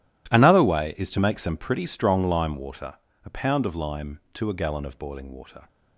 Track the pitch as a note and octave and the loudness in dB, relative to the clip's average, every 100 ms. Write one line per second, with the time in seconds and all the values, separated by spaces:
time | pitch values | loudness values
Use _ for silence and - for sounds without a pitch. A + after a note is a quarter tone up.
0 | _ _ - A#2 C#3+ F#3+ A#2 D#2 D#2 - | _ _ 0 6 8 8 6 2 -2 -4
1 | F#2+ G2 G2 - F2 D#2+ - C3 F3+ - | -4 0 0 0 -4 -4 -4 -4 -4 0
2 | A2 F#2+ F#2 E2+ D#2+ C#2+ C2+ - C#2 - | 2 2 2 0 0 -4 -10 -12 -14 -14
3 | _ _ - - C3+ C#3+ A2 E2 D2+ D2 | _ _ -18 -8 -4 -2 -2 -4 -6 -6
4 | D2 D2+ _ - G#2+ F2+ D#2 D2+ C#2+ - | -10 -12 _ -8 -6 -4 -4 -4 -8 -12
5 | C#2+ C#2 C2+ C2 - - _ _ _ | -12 -12 -14 -18 -20 -20 _ _ _